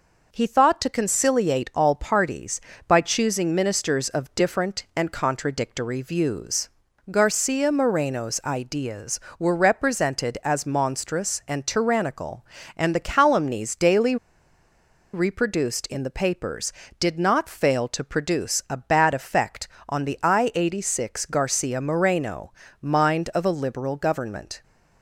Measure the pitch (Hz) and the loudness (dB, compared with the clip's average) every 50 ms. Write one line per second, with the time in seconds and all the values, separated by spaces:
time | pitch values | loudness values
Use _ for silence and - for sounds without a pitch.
0 | _ _ _ _ _ _ _ - 233 220 - 262 262 302 339 - - 254 - - | _ _ _ _ _ _ _ -2 -2 2 4 6 6 6 4 2 -4 -4 -2 -2
1 | 214 190 - - - 269 262 247 208 160 135 131 123 - _ 156 156 147 147 - | -2 0 0 2 2 4 4 4 2 2 2 0 -2 -2 _ 2 4 4 4 2
2 | - - 220 208 190 160 104 69 - - - - - - - - - - 180 170 | -2 0 2 2 2 0 -4 -10 -8 -8 -10 -10 -10 -16 -20 -20 2 4 4 4
3 | 170 - - - 226 220 190 196 180 165 160 185 190 196 196 - - 165 143 135 | 4 2 0 0 0 0 0 0 0 0 2 2 0 0 0 -2 -2 0 0 0
4 | 131 - - 151 131 - _ - 180 180 - 190 180 196 196 - - _ _ 165 | -2 -2 -4 -6 -6 -6 _ 0 0 2 2 -2 -2 -2 -4 -10 -14 _ _ -4
5 | 165 160 - - - 131 131 - - 143 139 - 117 _ _ - 120 117 127 131 | -4 -4 -2 -2 -2 -2 -2 0 -4 -4 -2 -2 -6 _ _ -6 -6 -4 -4 -6
6 | 131 - 165 175 165 139 107 73 57 - - - - - _ _ _ _ _ _ | -6 -4 -2 0 0 0 0 -4 -6 -6 -6 -6 -6 -8 _ _ _ _ _ _
7 | _ 196 185 208 208 214 - - - - 262 269 285 294 294 277 269 247 196 160 | _ -2 2 2 2 4 2 0 -2 -2 0 0 0 0 2 2 2 2 2 2
8 | 143 139 131 123 117 113 - - - 139 139 127 123 127 - 147 135 117 107 101 | 0 0 -2 -4 -4 -4 -6 -6 -4 -4 -4 -4 -6 -6 -6 -6 -6 -6 -8 -10
9 | 87 - - - - - - _ 165 175 175 170 185 190 220 - - 277 240 - | -8 -8 -10 -10 -10 -18 -10 _ 0 0 2 6 4 4 4 4 0 -2 0 0
10 | 160 139 135 - 139 120 117 - - 147 151 143 - 143 139 143 135 131 135 - | 0 0 0 -2 -4 -4 -4 -2 0 0 0 0 0 -2 0 0 0 0 -2 -6
11 | - - 151 170 202 - - - _ - 143 143 135 - - 220 226 226 233 226 | -6 -4 -4 -4 -4 -4 -6 -6 _ -6 -6 -6 -4 -2 -2 0 2 2 2 0
12 | 196 139 - - 87 78 - 123 _ _ - - - - - - 165 165 165 170 | 0 -4 -6 -8 -10 -10 -10 -14 _ _ -20 -20 -20 -18 -4 -2 0 0 0 0
13 | - - - - 285 302 277 196 156 135 123 104 110 117 - _ 175 170 185 208 | -4 0 2 4 4 6 6 4 2 0 -2 -4 -4 -6 -2 _ 4 4 6 6
14 | 226 254 254 240 _ _ _ _ _ _ _ _ _ _ _ _ _ _ _ _ | 4 2 0 -2 _ _ _ _ _ _ _ _ _ _ _ _ _ _ _ _
15 | _ _ - 170 175 196 196 - 247 214 196 170 139 120 - - - - 135 139 | _ _ -2 0 0 0 2 -2 -2 0 0 0 0 0 -2 -6 -8 -8 -8 -6
16 | 131 131 _ - 196 185 175 _ - 95 73 - - - - - - - - _ | -6 -6 _ -2 -2 -2 -2 _ -6 -8 -6 -6 -8 -10 -10 -12 -20 -20 -6 _
17 | - 175 160 165 175 190 226 302 330 - - - - 143 131 123 120 120 - - | -2 -2 0 2 2 2 2 2 0 -4 -4 0 2 2 2 2 -2 -4 -4 -8
18 | 139 _ - 156 147 156 175 143 92 78 - - - - 139 127 - _ 160 156 | -10 _ -4 -4 -2 0 -2 -2 -2 -2 -4 -6 -4 -6 -10 -10 -2 _ 4 4
19 | 160 160 139 131 - - - 170 117 - - - - - - - - - 143 143 | 6 4 2 0 -6 0 0 0 0 0 -6 -16 -16 -16 -18 -20 -10 -6 -4 -4
20 | 143 139 - - - 170 190 214 240 240 - 175 175 170 180 - 98 - - - | -2 -4 -4 0 2 2 2 2 2 0 0 0 -2 0 -2 -4 -6 -4 -4 -4
21 | 120 107 _ - - - - 147 135 135 - - - 131 123 127 135 143 156 170 | -6 -6 _ -10 -10 -4 -2 -2 0 0 -2 -2 -2 -4 -4 -4 -4 -2 0 2
22 | 185 190 185 170 139 110 90 60 50 - _ - - - _ _ - 143 151 151 | 2 2 2 0 -2 -4 -6 -8 -12 -16 _ -20 -20 -20 _ _ -4 0 4 4
23 | 151 151 156 160 165 - - 170 170 190 170 151 135 135 117 127 127 135 143 143 | 4 4 2 0 -2 -2 -4 0 0 0 -2 0 -4 -4 -4 -4 -4 -4 -4 0
24 | - 160 160 - 123 110 104 - 104 - - - _ _ _ _ _ _ _ _ | 0 0 0 0 -4 -6 -8 -10 -12 -14 -16 -18 _ _ _ _ _ _ _ _